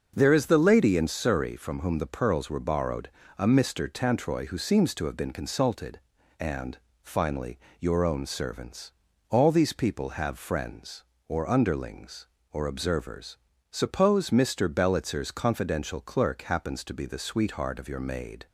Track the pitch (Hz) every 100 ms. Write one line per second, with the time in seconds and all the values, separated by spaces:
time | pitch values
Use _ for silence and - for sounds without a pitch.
0 | _ - 139 151 - 160 175 226 127 87
1 | 80 - 127 90 62 60 - 73 87 80
2 | 76 - 120 78 - 73 64 76 65 60
3 | - _ - - 101 135 123 - 69 -
4 | 123 117 - 64 67 90 - 208 160 -
5 | 76 64 67 - 71 - 131 104 62 -
6 | _ _ _ _ 80 67 64 62 _ _
7 | - 101 80 69 62 62 - _ 85 85
8 | 87 71 69 - 65 60 62 - - _
9 | _ _ _ 113 151 165 151 - 113 -
10 | 67 - 73 67 - 85 60 55 - -
11 | _ _ - 80 78 127 104 71 60 50
12 | - - - _ _ 78 73 67 90 80
13 | 62 52 - - _ _ _ - 120 -
14 | 196 202 - 117 135 - 92 73 92 90
15 | - 73 67 - 120 113 87 78 76 76
16 | - - 85 65 - 85 80 65 - -
17 | 67 64 - 113 107 - 67 65 67 67
18 | 65 64 58 58 -